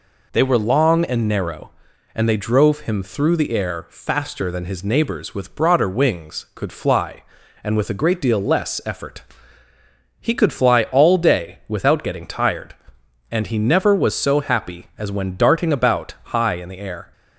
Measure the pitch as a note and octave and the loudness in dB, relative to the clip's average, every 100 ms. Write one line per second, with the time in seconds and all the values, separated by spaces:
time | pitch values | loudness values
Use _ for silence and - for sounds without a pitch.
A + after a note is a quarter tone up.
0 | _ _ _ A2 C3 A#2+ G#2+ C#3 D#3+ E3 | _ _ _ 0 2 2 2 4 4 4
1 | E3+ B2 G#2+ G#2 E2+ D#2 - _ _ _ | 2 0 0 0 -2 -6 -14 _ _ _
2 | _ - A2+ A2 A2 B2 D3+ D3 - G#2 | _ -2 0 0 2 4 4 2 -4 -4
3 | F#2 - D3+ E3+ D3+ A2+ F#2 E2+ - - | -4 -2 0 2 0 0 -2 -4 -10 -12
4 | - C#3 C#3+ - F#2 F2+ F2 F2+ G2 C3 | -6 -4 -6 -6 -4 -4 -6 -6 -2 0
5 | C#3 D#2+ D#2 G2+ F#2 - D#3+ E3+ G2+ G2 | 0 -4 -8 -10 -10 -2 0 2 0 2
6 | C#3 F2 D#2 - - - G2+ - C#3 B2 | 0 0 -10 -14 -16 -10 -10 -4 0 0
7 | E2 - _ - _ _ G#2+ G#2+ G2+ G2 | 0 -12 _ -20 _ _ -2 -2 -2 -2
8 | D#3+ F3+ C3 G#2+ G#2 D3 - - A2 - | 0 0 0 0 0 -2 -2 -8 -8 -8
9 | D2 - - - - - _ _ _ _ | -12 -16 -20 -20 -20 -20 _ _ _ _
10 | _ _ - A#3 - - B2+ A#2+ - C3 | _ _ -4 2 0 4 4 4 2 4
11 | D#3+ F#3 E3 G2+ E2+ - - G#2+ C3+ D#3 | 6 6 4 2 -2 -16 -6 0 2 0
12 | G#2 F2 E2+ - A#2+ E2+ - - - - | -2 -6 -10 -2 -2 -2 -10 -20 -20 -20
13 | _ _ _ A2+ G2 G#2+ A2 F3 G#3 G3+ | _ _ _ -4 -2 0 2 2 2 2
14 | A#2+ - C#3 D3 - A#2+ - F2 - - | 0 0 0 0 0 -2 -2 -14 -16 -8
15 | G#2 G2+ F#2+ F#2 A#2+ D#3+ E3 C#3 B2 F2+ | -4 -2 -4 2 2 4 0 2 2 0
16 | D#2+ - - A#2+ A2+ F2+ F2+ F#2 G2+ E2+ | -4 -16 -4 -2 0 -2 -8 -10 -8 -10
17 | - _ _ | -14 _ _